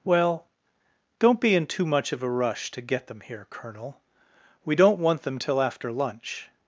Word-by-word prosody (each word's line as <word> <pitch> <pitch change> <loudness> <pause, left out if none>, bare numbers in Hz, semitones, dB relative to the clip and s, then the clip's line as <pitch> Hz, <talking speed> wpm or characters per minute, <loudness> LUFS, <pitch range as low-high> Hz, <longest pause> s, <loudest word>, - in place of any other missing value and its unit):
"Well, 170 -2 +2 0.7
don't 235 0 +5
be 225 -5 +4
in 165 -4 +1
too 185 +2 -2
much 145 -5 0
of 125 - -6
a 125 - -2
rush 125 -1 -2
to 125 - -10
get 125 +1 -4
them 105 - -15
here, 105 -3 -14
Colonel. 115 +4 -14 0.6
We 155 - 0
don't 195 +3 +6
want 165 -3 +1
them 130 -1 -5
till 135 +2 -1
after 125 -2 -3
lunch. 120 -3 -6
140 Hz, 190 wpm, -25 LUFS, 125-170 Hz, 0.7 s, don't